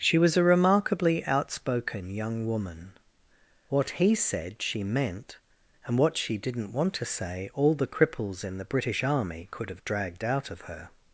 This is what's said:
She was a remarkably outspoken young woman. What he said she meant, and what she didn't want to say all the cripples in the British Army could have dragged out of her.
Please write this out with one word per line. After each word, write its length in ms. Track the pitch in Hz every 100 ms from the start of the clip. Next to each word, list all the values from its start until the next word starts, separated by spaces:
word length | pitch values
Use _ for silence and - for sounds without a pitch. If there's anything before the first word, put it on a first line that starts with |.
She 140 | - 165
was 180 | 170
a 60 | 175
remarkably 800 | 175 180 185 202 202 180 170 165
outspoken 840 | 156 139 - - - 123 117 104 90
young 380 | 101 110 113 113
woman. 460 | 110 95 82 92 - _ _ _ _ _ _ _
What 240 | 139 135
he 240 | - 190
said 440 | 220 - 92 85 104
she 240 | - 110
meant, 540 | 98 120 127 90 - - _ _ _ _
and 100 | -
what 220 | 120 156 -
she 220 | - 107
didn't 340 | 131 120 101
want 220 | 120 180
to 100 | -
say 460 | - - 87 92 98
all 220 | - 147
the 120 | 151 131
cripples 560 | - 156 - 104 92
in 140 | 98 92
the 80 |
British 400 | 95 135 123 101
Army 460 | 131 147 95 82 85
could 160 | - 110
have 160 | 104
dragged 400 | - 104 95 90
out 260 | 113 135 -
of 120 | 92
her. 300 | - 82 85 _ _